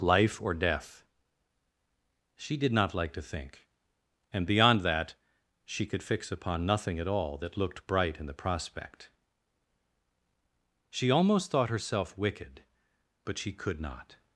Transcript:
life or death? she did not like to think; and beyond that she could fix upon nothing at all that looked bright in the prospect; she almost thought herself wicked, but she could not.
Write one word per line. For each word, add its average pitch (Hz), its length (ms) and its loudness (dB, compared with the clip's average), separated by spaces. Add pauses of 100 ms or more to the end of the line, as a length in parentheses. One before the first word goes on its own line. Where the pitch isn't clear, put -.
life 95 400 4
or 98 120 -2
death? 80 500 -2 (1300)
she - 220 -6
did 135 160 2
not 101 200 4
like 85 200 -2
to 87 80 -8
think; 69 460 -12 (680)
and 92 140 -2
beyond 107 340 6
that 82 340 -2 (480)
she - 220 -4
could 98 160 -6
fix - 300 -4
upon 87 340 -4
nothing 98 340 0
at 85 80 -4
all 87 300 -2
that 85 200 -8
looked 95 300 -4
bright 92 320 0
in 78 60 -8
the 71 80 -10
prospect; - 760 -8 (1800)
she 127 220 0
almost 190 400 4
thought 127 180 2
herself 107 480 -2
wicked, 98 460 -4 (600)
but 101 120 -6
she 98 160 -8
could 90 260 -6
not. 65 360 -12 (200)